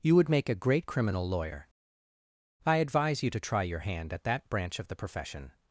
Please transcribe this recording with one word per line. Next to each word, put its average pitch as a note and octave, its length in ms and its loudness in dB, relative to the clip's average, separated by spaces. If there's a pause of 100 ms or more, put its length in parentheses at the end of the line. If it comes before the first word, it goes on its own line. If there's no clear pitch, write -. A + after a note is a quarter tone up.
You D#3+ 120 6
would E3+ 140 6
make D3 200 2
a A#2 60 2
great C3 320 0
criminal F#2 420 0
lawyer. D#2+ 400 -4 (960)
I D#3+ 120 4
advise D3+ 440 0
you B2 100 2
to A2 80 -4
try G#2 220 -2
your E2+ 180 -2
hand E2 340 -6
at F2 100 -10
that A#2+ 240 -4
branch F#2 320 -4
of - 80 -10
the F#2+ 80 -8
profession." C#2+ 560 -10 (180)